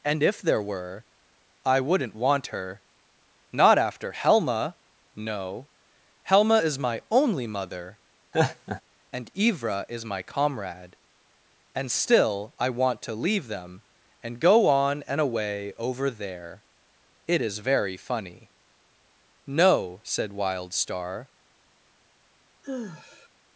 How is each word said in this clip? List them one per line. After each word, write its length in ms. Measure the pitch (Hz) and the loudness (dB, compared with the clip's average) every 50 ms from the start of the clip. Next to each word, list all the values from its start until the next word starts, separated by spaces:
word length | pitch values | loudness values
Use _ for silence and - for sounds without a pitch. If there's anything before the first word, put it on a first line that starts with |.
| - | 0
And 200 | 147 151 151 143 | -2 0 4 2
if 180 | 185 214 - | 2 2 2
there 220 | - 165 135 110 104 | 0 2 2 2 2
were 420 | 101 101 92 90 90 92 107 - _ _ _ _ _ _ _ _ _ _ _ _ | -2 -4 -6 -6 -8 -10 -12 -16 _ _ _ _ _ _ _ _ _ _ _ _
I 160 | 131 131 135 | 2 2 2
wouldn't 360 | 131 139 180 185 135 110 - | 4 2 2 0 0 -4 -4
want 320 | 110 117 135 143 139 - | 0 2 2 2 2 0
her, 340 | - - 98 92 92 98 107 _ _ _ _ _ _ _ _ _ _ _ _ _ _ | -6 -8 -8 -8 -8 -10 -14 _ _ _ _ _ _ _ _ _ _ _ _ _ _
not 260 | - 127 160 208 214 | 2 4 6 6 6
after 360 | 151 117 107 - - - 98 92 | 6 4 0 -2 -6 -10 -8 -8
Helma! 640 | - - 151 202 226 180 135 117 110 123 160 180 _ _ _ _ _ _ _ _ | 0 4 4 6 6 4 2 0 0 -2 -4 -6 _ _ _ _ _ _ _ _
No, 540 | 104 107 110 107 101 95 92 95 113 139 _ _ _ _ _ _ _ _ _ _ _ _ | -10 -6 -6 -4 -4 -4 -6 -6 -8 -12 _ _ _ _ _ _ _ _ _ _ _ _
Helma 340 | - 190 202 214 220 226 | 4 4 4 6 6 4
is 240 | 220 175 156 143 131 | 4 4 2 0 0
my 220 | 139 123 117 113 _ _ | -2 -2 -2 -4 _ _
only 360 | - 254 302 262 190 139 120 | 2 4 4 4 0 0 -2
mother, 520 | 110 107 101 95 90 95 90 87 92 104 _ _ _ _ _ _ _ - 156 156 - - _ _ - 101 - _ _ _ _ _ _ | -2 -4 -4 -4 -4 -6 -10 -10 -12 -14 _ _ _ _ _ _ _ 2 2 2 2 0 _ _ -10 -10 -10 _ _ _ _ _ _
and 220 | - 127 117 - _ | -10 -10 -10 -8 _
Ivra 500 | 185 208 233 196 139 117 110 101 98 - - | 0 2 2 2 0 -2 -2 -2 -2 -4 -6
is 160 | 117 117 113 | -8 -8 -6
my 180 | 110 101 95 | -6 -6 -6
comrade. 720 | 92 - - 143 143 147 139 113 98 92 87 90 90 90 - _ _ _ _ _ _ _ _ _ _ _ _ _ _ _ _ | -6 -6 -2 0 0 0 0 -2 -6 -8 -8 -10 -16 -18 -20 _ _ _ _ _ _ _ _ _ _ _ _ _ _ _ _
And 160 | 131 135 123 | -6 -4 -4
still 640 | - - - - 240 214 143 113 101 101 104 113 _ | -4 -4 2 4 4 4 6 4 0 -2 -4 -8 _
I 120 | - 120 131 | -4 -2 -2
want 340 | 123 120 127 127 123 107 | 0 0 0 0 0 -2
to 120 | - - 110 | -6 -8 -6
leave 340 | 110 127 196 220 196 139 | -4 -2 0 -2 -2 -2
them, 340 | 113 107 92 90 90 90 - _ _ _ _ _ _ _ _ | -4 -8 -8 -8 -12 -16 -16 _ _ _ _ _ _ _ _
and 180 | - 117 120 120 | -10 -10 -6 2
go 260 | 139 170 156 - - | 4 6 6 6 6
on 360 | 156 139 139 139 139 143 147 139 | 4 4 4 2 0 -2 -4 -4
and 120 | - 135 151 | -4 -2 0
away 540 | 151 131 117 110 107 104 104 101 101 101 - - | 0 0 0 -2 -2 -2 -4 -4 -6 -8 -6 -4
over 320 | 113 127 127 123 139 139 | -4 -4 -2 -2 -2 -4
there. 540 | 120 104 101 95 90 87 85 85 92 104 _ _ _ _ _ _ _ _ _ _ _ _ _ | -2 -4 -8 -8 -8 -8 -10 -12 -14 -16 _ _ _ _ _ _ _ _ _ _ _ _ _
It 140 | - 175 156 | -2 0 0
is 240 | 123 110 98 107 104 | 0 -2 -4 -4 0
very 320 | 123 139 123 104 98 95 | 0 2 2 2 -2 -4
funny." 540 | 90 - - 123 113 98 90 87 101 110 _ _ _ _ _ _ _ _ _ _ _ _ _ _ _ _ _ _ _ _ | -8 -6 -4 -4 -4 -4 -8 -14 -18 -20 _ _ _ _ _ _ _ _ _ _ _ _ _ _ _ _ _ _ _ _
"No," 560 | 135 135 151 175 190 160 120 98 90 90 101 _ | -4 2 4 6 6 6 4 2 -4 -10 -12 _
said 300 | - - - 110 101 101 | -8 -4 -4 -4 -4 -2
Wild 400 | 101 101 95 95 90 92 92 - | -2 -2 -2 -2 -4 -6 -6 -6
Star. 560 | - - - 101 90 87 90 92 107 131 _ _ _ _ _ _ _ _ _ _ _ _ _ _ _ _ _ _ _ _ _ _ _ _ _ _ _ _ 277 269 254 226 190 160 143 - - - - - _ _ _ _ _ _ | -6 -4 -4 -4 -6 -4 -6 -6 -8 -10 _ _ _ _ _ _ _ _ _ _ _ _ _ _ _ _ _ _ _ _ _ _ _ _ _ _ _ _ -8 -8 -6 -8 -10 -12 -16 -18 -20 -20 -20 -20 _ _ _ _ _ _